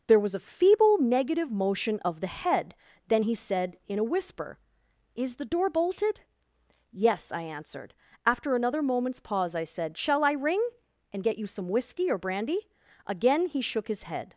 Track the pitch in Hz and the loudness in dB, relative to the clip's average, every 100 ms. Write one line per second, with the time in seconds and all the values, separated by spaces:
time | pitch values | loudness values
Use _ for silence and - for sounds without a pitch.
0 | - 220 202 180 - - 370 427 427 415 | 6 6 6 -4 -10 4 6 8 6 6
1 | 240 247 269 320 311 202 190 196 - 214 | 4 2 0 -2 -2 0 0 0 -2 -2
2 | 180 160 185 - 359 240 - - _ _ | -4 -4 -8 -4 0 0 -2 -14 _ _
3 | _ 220 220 226 - 185 180 - - 202 | _ 2 2 -2 -2 -2 -2 -6 -6 -4
4 | 226 359 - - 147 147 _ _ _ _ | 0 -2 -4 -10 -12 -12 _ _ _ _
5 | _ - 254 240 262 339 370 320 349 - | _ -6 -6 -6 -4 0 0 2 0 0
6 | 427 - _ _ _ _ _ _ _ 185 | -2 -2 _ _ _ _ _ _ _ 0
7 | 226 190 - 170 165 151 - 139 - _ | 2 2 -6 -8 -8 -10 -10 -14 -14 _
8 | _ _ - 247 294 247 247 302 277 247 | _ _ 0 0 0 0 0 0 0 0
9 | 247 254 - 196 180 165 165 - 160 160 | -2 -6 -4 -2 0 -2 -6 -4 -6 -4
10 | - 285 285 294 294 381 480 _ _ _ | 0 2 2 2 0 0 -2 _ _ _
11 | _ 196 220 208 208 - 180 214 - - | _ -2 -2 -2 -6 -6 -2 -2 -2 -4
12 | 359 202 185 190 226 370 - _ _ _ | -2 -2 -4 -4 -2 -4 -6 _ _ _
13 | - 190 240 302 349 277 240 220 - 208 | -8 0 2 4 0 -2 -2 -4 -4 -8
14 | - 151 127 | -6 -8 -8